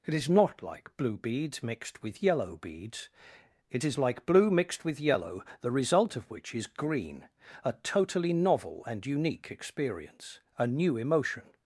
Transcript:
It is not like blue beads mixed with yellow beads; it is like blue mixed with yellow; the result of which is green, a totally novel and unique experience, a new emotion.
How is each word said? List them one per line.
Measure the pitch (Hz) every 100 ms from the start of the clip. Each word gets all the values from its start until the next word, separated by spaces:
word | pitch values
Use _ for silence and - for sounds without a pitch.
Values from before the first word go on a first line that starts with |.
It | -
is | 156 135
not | 185 196 -
like | 85 80 - -
blue | 127
beads | 104 117 127 156 -
mixed | 117 117 - -
with | 110 -
yellow | 190 160 92 80
beads; | 85 80 110 - - _ - - _ _ _
it | 127
is | 147 135
like | 127 123
blue | - 180 214
mixed | 180 175 -
with | 165 143
yellow; | 147 113 87 92 - -
the | 123
result | 131 123 175 226
of | 123 -
which | 110 -
is | 117
green, | 107 - 151 147 80 71 - _ - -
a | 131
totally | - - 202 190 185 170
novel | 170 185 135 87 78
and | - 110
unique | 131 143 160 - -
experience, | - - - 139 87 76 - - - _ -
a |
new | 120 135 180 117
emotion. | 127 160 127 - - _